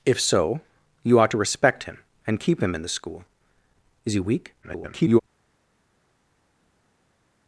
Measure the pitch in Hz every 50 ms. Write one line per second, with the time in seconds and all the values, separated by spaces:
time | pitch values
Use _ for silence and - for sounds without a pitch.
0 | _ 135 120 - - - - 101 80 82 117 160 _ _ _ _ _ _ _ _
1 | _ 120 120 117 110 110 - 110 101 - - - - 127 - - - - - -
2 | _ _ _ _ _ - 110 107 - - 170 - 113 92 87 80 82 90 - -
3 | - 82 82 85 92 _ _ _ _ _ _ _ _ _ _ _ _ _ _ _
4 | _ 113 104 101 90 101 123 180 - - _ _ _ - - 82 80 80 - -
5 | 170 131 113 113 _ _ _ _ _ _ _ _ _ _ _ _ _ _ _ _
6 | _ _ _ _ _ _ _ _ _ _ _ _ _ _ _ _ _ _ _ _
7 | _ _ _ _ _ _ _ _ _